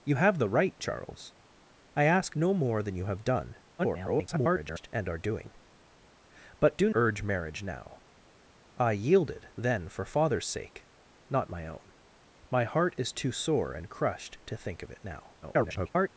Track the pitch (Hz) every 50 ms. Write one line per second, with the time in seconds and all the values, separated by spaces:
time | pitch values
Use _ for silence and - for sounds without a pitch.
0 | _ 143 143 127 170 208 202 156 120 98 101 139 190 - - - - - - -
1 | - - - - - - - - - - - - - - - - - - - 151
2 | 147 151 175 190 180 - - 147 160 180 202 185 143 120 113 107 104 104 95 90
3 | 92 104 98 95 107 143 131 104 65 58 - - - - - - 185 113 85 -
4 | 92 90 - 156 - - - 160 120 165 185 160 76 73 82 - - - - 113
5 | 95 90 85 82 - 104 110 85 - - - - - - - - - - - -
6 | - - - _ - - - - - - - - 147 147 - - 185 220 214 113
7 | 120 113 107 101 104 101 101 90 82 78 76 78 98 95 78 60 52 - - -
8 | - - - - - - - - - - - - - - - - 123 117 107 98
9 | 104 135 185 196 160 - - - - - - - 113 123 123 101 82 80 - -
10 | 95 - - 147 160 160 120 87 - - - - - - - - - - - -
11 | - - - - - - 135 131 104 - 87 87 80 80 78 - - - - -
12 | - - - - - - _ - - - 127 123 117 110 - 156 175 180 - -
13 | 127 - - - - 135 117 - - - 156 120 85 65 65 80 85 - - -
14 | 151 123 82 - - - - - - - 113 - - 110 85 - - - - -
15 | - 95 78 - - - - - - 78 - - 165 170 - 202 180 - - 180
16 | 196 196 -